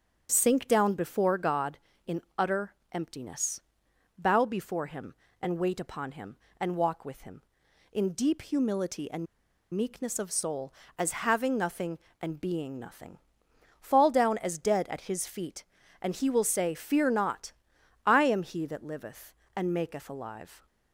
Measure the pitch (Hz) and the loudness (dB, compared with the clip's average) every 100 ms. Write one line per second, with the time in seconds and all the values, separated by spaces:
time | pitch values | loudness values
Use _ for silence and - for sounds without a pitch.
0 | _ _ - - 233 262 - 220 208 185 | _ _ -2 2 4 2 4 4 4 2
1 | 165 - 185 185 175 147 139 147 _ _ | -2 2 2 2 0 0 -4 -8 _ _
2 | - 170 _ - 185 196 202 _ _ 175 | -6 -6 _ -2 0 0 -2 _ _ -8
3 | 160 139 120 - - - _ _ _ _ | -8 -10 -12 -6 -6 -6 _ _ _ _
4 | _ - 185 208 247 214 - 175 143 147 | _ -2 4 4 4 0 -4 -4 -4 -8
5 | 95 - _ _ 175 170 180 185 170 - | -12 -16 _ _ -4 0 0 -2 -8 -8
6 | 139 143 101 123 _ _ 185 175 170 160 | -8 -8 -14 -16 _ _ -4 2 0 0
7 | 147 131 - 92 _ _ _ _ _ 214 | -12 -12 -16 -18 _ _ _ _ _ -2
8 | 190 170 269 320 - 294 240 196 180 - | 0 2 0 0 -2 0 2 0 -2 -4
9 | 147 160 165 _ _ _ _ 185 247 - | -8 -6 -8 _ _ _ _ -2 -2 -4
10 | 247 - 190 - 160 143 135 - - - | -6 -6 -4 -4 -2 -6 -8 -14 -20 -4
11 | 175 - 226 226 262 247 175 - 175 165 | -4 0 2 2 2 2 0 -2 -6 -6
12 | _ _ 165 156 180 170 139 131 117 - | _ _ -8 -4 -4 -2 -4 -8 -12 -14
13 | - - _ _ _ _ _ _ - 269 | -20 -20 _ _ _ _ _ _ 4 6
14 | 302 247 226 220 180 165 208 208 175 - | 8 6 2 2 -4 -2 2 2 0 -6
15 | - 185 - - 170 - _ _ _ _ | -6 -6 -6 -8 -8 -10 _ _ _ _
16 | 185 - 269 240 214 - 175 156 - 285 | -6 0 2 2 2 0 0 -2 0 2
17 | 285 214 190 - - _ _ _ _ _ | 4 2 0 -4 -12 _ _ _ _ _
18 | - 254 294 202 170 175 151 151 131 151 | 4 6 6 2 -2 -6 -6 -8 -8 -10
19 | 110 - - _ _ - 180 175 165 143 | -10 -14 -20 _ _ -4 0 0 -2 -6
20 | - 139 113 110 - - _ _ _ | -10 -10 -10 -10 -16 -20 _ _ _